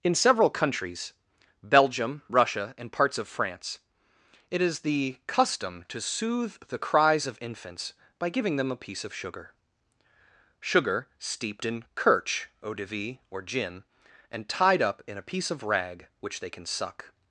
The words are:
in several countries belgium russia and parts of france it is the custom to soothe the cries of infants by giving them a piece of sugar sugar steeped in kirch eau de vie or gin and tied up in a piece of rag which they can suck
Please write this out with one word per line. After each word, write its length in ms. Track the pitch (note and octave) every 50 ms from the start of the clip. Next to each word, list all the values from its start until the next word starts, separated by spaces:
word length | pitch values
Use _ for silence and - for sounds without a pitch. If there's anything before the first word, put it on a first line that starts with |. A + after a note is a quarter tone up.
| _
in 120 | F3+ F3
several 340 | - - B3 B3+ A3 G#3+ D3
countries 640 | - - D#3+ C#3+ B2+ - - F2 F2 - - - _ _ _ _ _ _ _ _ _ _
belgium 600 | - G#2 - C#3 C#3 B2+ B2 B2+ A#2 A#2+ C#3+ D3 _
russia 460 | - - B2+ A#2+ - - G#2+ G2+ A2 C3+
and 160 | - A#2+ A2+
parts 280 | - - C#3+ C3+ - -
of 80 | G#2+
france 520 | - - - A2+ F#2+ F2+ - - - - - _ _ _ _ _ _ _ _ _ _ _ _ _ _
it 100 | - F3
is 200 | F3+ F3 D#3 -
the 380 | - D3+ D3 C#3+ C#3 C3 B2+ _ _
custom 580 | - - - C4 B3+ - - G#2 F#2 F2+ F2 E2+ -
to 120 | - A#2
soothe 540 | - - - - A3 A3+ A#3+ A#3+ A#3+ G#3 - - - -
the 100 | - A#2
cries 480 | - - - D3+ D#3 D#3 D#3 D#3 -
of 100 | C#3 A2 -
infants 540 | A#2+ A#2 A#2 - - F2 F2+ - - - - _ _ _ _
by 120 | _ F3 F3
giving 260 | F3 C4 A#3 G3+ D3
them 160 | C#3 C3+ C3
a 100 | B2+ A#2+
piece 220 | - - G2 - -
of 80 | G#2 -
sugar 380 | - - F#2 - G2 E2 - _ _ _ _ _ _ _ _ _ _ _ _ _ _ _ _ _ _ _ _ _ _ -
sugar 440 | - - F3+ C3+ G#2 F#2 A2+ D3+ _ _
steeped 480 | _ - - - - A#2+ G#2+ G#2 - -
in 180 | A2+ A#2 A#2 - _ _
kirch 540 | - - - C#3+ F#2+ - - - - - - _ _
eau 140 | - G#2+ G#2+
de 100 | G2 G2+
vie 340 | F#2 G#2+ G#2 G2+ A2+ C3 _ _ _
or 100 | F#2+ F#2+
gin 420 | F#2 F2+ A2+ C3 G#2+ F2+ F2+ F#2+ - _ _ _ _ - - - _ _
and 180 | - A2 A2 -
tied 300 | - - F#3 F#3+ F#3+ D#3+
up 220 | B2 G2+ G2+ - -
in 100 | - G2+
a 100 | G2+ -
piece 220 | - - F#3 - -
of 140 | E3+ C3+ A#2+
rag 440 | G#2 G#2+ F#2+ F2+ F2+ F2+ F2 - _ _ _
which 200 | - G2+ - -
they 120 | - F2+
can 140 | - - E2+
suck 460 | - - - G2+ F2+ - - - - _ _ _ _